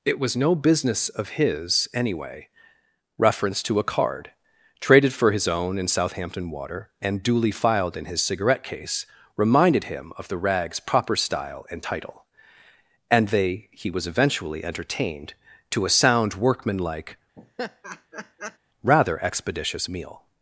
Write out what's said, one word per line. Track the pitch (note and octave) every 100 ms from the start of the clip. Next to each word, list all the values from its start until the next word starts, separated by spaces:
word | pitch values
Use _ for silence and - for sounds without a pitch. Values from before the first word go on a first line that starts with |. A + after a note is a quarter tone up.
It | - C#3
was | B2+
no | B2 D3
business | F3 D3 D#3 B2+ G#2+ -
of | - G#2 -
his, | C#3 D2+ E2+ - -
anyway. | B2 A#2+ E2 C2+ C#2 - _ - _ _ _ _ -
Reference | A2 - G2+ F#2+
to | - G#2
a |
card, | - - - C#2 - _ _ _ _ _
traded | - C3+ C#3
for | - A2+
his | G2+ F#2+
own | E2+ F2+ G2
in | F#2
Southampton | - F2+ - F2 - F2
Water, | D2 C#2+ F2+ G#2 _
and | G2+ G2+
duly | G#2+ A#2 A2+
filed | - A2+ A2 F2+
in | D#2+
his | D#2 F2
cigarette | - F2+ G#2 C3
case, | - - D2+ - - - _ -
reminded | G#2+ C3+ F3+ B2+
him | - D2 D2+ -
of | -
the | F#2
Rag's | G2 F#2 E2+ -
proper | - C3 -
style | G2+ - D#2 C#2+ C#2 -
and | E2+
title. | - F#2 - - _ _ - - - _ _ _ _
And | A#2 G#2
they | G#2 F#2 F#2+ _
he | - G2+
was | F2+ F2
eventually | E2+ C#3+ - E2 D#2
entertained | E2+ - E2+ - A2 D2 D2 - _ - _
to | -
a | F#2
sound, | - C3+ A#2+ G#2+
workmanlike, | F#2+ B2 A#2+ A2+ F#2+ F2 D#2+ - - _ - - - A#3+ _ - F#3 _ - - _ G#3 _ _ _
rather | G#2 D3+ G2 E2
expeditious | F2+ - - E2+ D2+ - -
meal. | F2+ D#2 - _ _